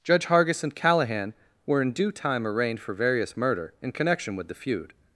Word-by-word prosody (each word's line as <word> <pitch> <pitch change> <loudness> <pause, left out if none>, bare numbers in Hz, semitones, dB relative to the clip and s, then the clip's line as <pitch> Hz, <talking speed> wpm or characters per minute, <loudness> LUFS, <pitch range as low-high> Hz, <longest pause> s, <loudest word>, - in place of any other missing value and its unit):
Judge 175 +1 +4
Hargis 170 -1 +4
and 150 - -4
Callahan 120 -12 +2 0.3
were 145 -1 +2
in 130 -1 +1
due 195 +10 0
time 130 - -2
arraigned 115 +1 -1
for - - -8
various 120 +4 0
murder 130 +3 -1
in 130 - -6
connection 150 - 0
with 90 -3 -8
the - - -10
feud. - - -5
130 Hz, 200 wpm, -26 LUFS, 115-170 Hz, 0.3 s, Judge